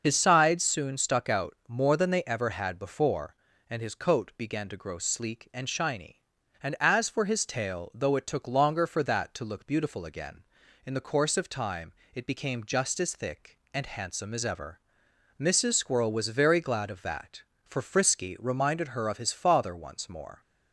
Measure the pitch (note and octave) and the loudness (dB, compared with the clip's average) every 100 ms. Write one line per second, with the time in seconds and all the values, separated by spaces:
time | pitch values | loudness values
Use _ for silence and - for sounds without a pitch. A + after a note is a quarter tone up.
0 | D3+ - G3 E3 D#3 F3 - - C#3 C3+ | 2 4 6 8 8 4 0 0 -4 -4
1 | - B2+ - G#2 E2+ _ - A#2+ C#3 D3+ | 0 0 2 0 -2 _ -10 2 4 4
2 | F#3 F3+ - A#2 A2+ G#2 F#2+ F#2 G2+ - | 4 2 -2 -2 -2 -2 -4 -4 -12 2
3 | D3 F2+ C#2+ _ _ _ _ A#2 A2+ - | 2 2 -6 _ _ _ _ -8 -6 -2
4 | - C#3+ F#2+ - A2+ G#2+ G2 G2 G2+ F2 | 2 2 0 -10 -6 -6 -6 -8 -8 -4
5 | - - A#2 A2+ - B2 C3 - D#3+ A2 | -4 -2 -4 -8 -12 -10 -6 -4 -4 -4
6 | D#2 _ _ _ _ _ C#3 D3+ D3+ G#3 | -12 _ _ _ _ _ -8 2 4 4
7 | A3+ - G3+ A3 - B2+ G2 F2+ F2 A#2 | 0 -2 0 0 -2 -2 -2 -4 -8 -2
8 | C#3 C#3 - C#3+ - C3 D3 D#3+ E3+ E3 | 2 2 0 -6 0 4 4 2 0 0
9 | B2 G#2+ - - A2 G2+ - D3+ D3+ G#2 | 0 0 -2 -8 -8 -8 -2 -2 -2 -6
10 | E2 D#2+ C#2+ E2 _ _ _ _ - C3 | -8 -8 -10 -14 _ _ _ _ -6 -6
11 | - D3 D3+ - - C#3 G#2+ E2+ E2 _ | 0 2 2 0 -2 -4 -4 -4 -10 _
12 | _ B2+ B2 C3 C#3 B2 G#2+ C3 C3 - | _ -10 -6 -4 -4 -6 -2 -2 -2 -2
13 | F3 - G2 D2+ - _ _ C#3 C3+ - | -4 -4 -8 -10 -18 _ _ -8 -6 -8
14 | F#2 - G2+ A#2 A#2 F#2+ D2 F2+ _ _ | -8 -6 -6 -4 -4 -4 -8 -12 _ _
15 | _ _ _ - D3 F#3+ A#3+ A#3 - B2 | _ _ _ -2 2 2 2 0 0 2
16 | A2+ A2 G#2+ A2+ D3+ E3+ D#3 A2+ G#2 F#2+ | 2 0 0 4 4 4 2 -2 -4 -8
17 | F#2+ D#2 - - _ _ _ C#3 - F#3 | -6 -8 -10 -20 _ _ _ -6 0 2
18 | G3 - F#2 F#2 B2 B2+ C#3 E3 D3+ A#2+ | 2 0 -4 -6 -4 2 2 0 -4 -2
19 | A2 G#2 A#2 - F3 D#3+ F#2+ F2 D2 - | -2 -2 -4 0 4 4 4 -8 -10 -12
20 | - E2 G#1+ G1+ _ _ _ | -10 -10 -12 -16 _ _ _